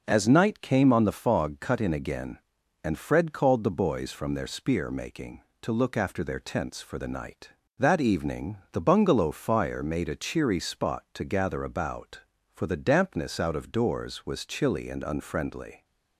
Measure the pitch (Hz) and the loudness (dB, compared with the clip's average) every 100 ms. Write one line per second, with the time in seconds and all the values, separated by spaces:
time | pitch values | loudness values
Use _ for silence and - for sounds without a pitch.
0 | - 107 101 156 208 - - 131 135 117 | 2 2 6 6 6 0 0 6 6 6
1 | 104 - 123 101 76 76 - 120 104 76 | 4 2 2 2 0 -4 -4 0 0 -2
2 | 69 65 64 58 _ _ _ _ 85 78 | -4 -6 -6 -12 _ _ _ _ -6 -6
3 | - 151 165 - 135 127 107 90 90 65 | 2 2 2 0 2 4 0 0 0 0
4 | 67 - 71 69 65 - - 110 65 65 | -6 -6 -4 -2 -4 -6 -2 -2 -2 -6
5 | 62 - 62 - _ _ - 113 127 - | -8 -12 -14 -14 _ _ -4 -2 0 0
6 | 95 - 73 65 - 123 64 - - - | -2 -4 -4 -6 -4 -6 -6 -10 -10 -8
7 | 64 65 58 _ - _ _ - 135 180 | -6 -8 -10 _ -20 _ _ 0 2 4
8 | 123 90 71 62 73 107 _ 101 87 196 | 4 2 0 -4 -8 -10 _ -2 4 4
9 | 196 127 80 - - 110 76 62 73 82 | 6 4 2 -2 -2 0 0 -2 -4 -2
10 | 80 73 - 165 139 87 - - 95 64 | -2 -4 -4 0 0 0 -2 -4 -4 -4
11 | _ - 71 98 95 71 69 65 78 60 | _ -10 -4 -2 -2 -2 -4 -4 -4 -6
12 | - - _ _ _ - 85 80 67 156 | -14 -20 _ _ _ -8 -4 -2 2 2
13 | 190 85 69 - 85 78 - 110 117 65 | 2 -4 -6 -2 -2 -2 -4 -2 0 -2
14 | 58 - - 67 - - 147 80 62 67 | -6 -10 -8 -8 -8 -2 -2 -2 -4 -8
15 | 69 76 - 87 69 64 57 - _ _ | -4 -6 -4 -4 -4 -8 -14 -16 _ _
16 | _ | _